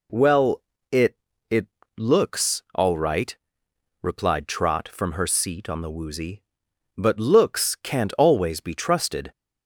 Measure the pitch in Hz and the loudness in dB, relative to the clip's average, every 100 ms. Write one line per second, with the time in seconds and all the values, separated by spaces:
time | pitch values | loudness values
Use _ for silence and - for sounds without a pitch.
0 | _ 110 139 143 131 - _ _ _ 131 | _ 2 4 4 2 0 _ _ _ 2
1 | 120 _ _ _ _ 113 95 _ _ - | 2 _ _ _ _ -2 -2 _ _ -6
2 | 110 175 - - - - _ - 92 80 | 2 2 2 -2 -4 -4 _ 0 0 2
3 | 78 80 127 - _ _ _ _ _ _ | -2 -2 -4 -10 _ _ _ _ _ _
4 | 87 - 92 78 76 - 85 78 - - | -8 -2 -2 -2 -4 -2 0 0 -6 -6
5 | 92 82 87 - 98 87 - 82 82 80 | -6 -4 -2 -2 -4 -8 -8 -8 -8 -8
6 | 80 76 82 101 _ _ _ _ _ - | -10 -8 -10 -12 _ _ _ _ _ -2
7 | 107 104 113 214 170 - - - - 135 | 0 0 4 4 4 -2 -6 -6 -4 -2
8 | 104 - 160 123 85 80 - - - 175 | -2 4 4 4 2 -2 -8 -6 -2 -2
9 | - 71 69 _ _ _ | -2 -6 -10 _ _ _